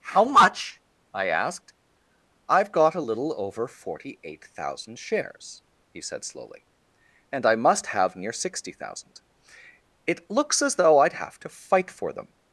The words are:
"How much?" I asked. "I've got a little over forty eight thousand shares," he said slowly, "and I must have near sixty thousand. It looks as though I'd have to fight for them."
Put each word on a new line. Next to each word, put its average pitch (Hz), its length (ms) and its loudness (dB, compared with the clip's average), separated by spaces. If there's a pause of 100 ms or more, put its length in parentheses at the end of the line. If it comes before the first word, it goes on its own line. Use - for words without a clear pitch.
"How - 220 2
much?" - 580 4 (320)
I 95 140 -2
asked. 90 460 -2 (760)
"I've 202 220 2
got 160 240 4
a 180 60 -4
little 131 400 -4
over 104 280 -6
forty - 560 -14
eight 78 220 -16
thousand 80 540 -12
shares," - 640 -8 (300)
he 85 80 -16
said - 240 -12
slowly, - 400 -16 (680)
"and 135 140 -6
I 113 100 6
must 156 320 2
have 92 300 -2
near 98 160 -8
sixty - 400 -8
thousand. - 480 -16 (840)
It 170 240 -6
looks 285 320 0
as 277 140 0
though 160 220 8
I'd 160 140 4
have - 280 -12
to - 80 -14
fight - 420 -2
for - 220 -8
them." - 220 -16 (180)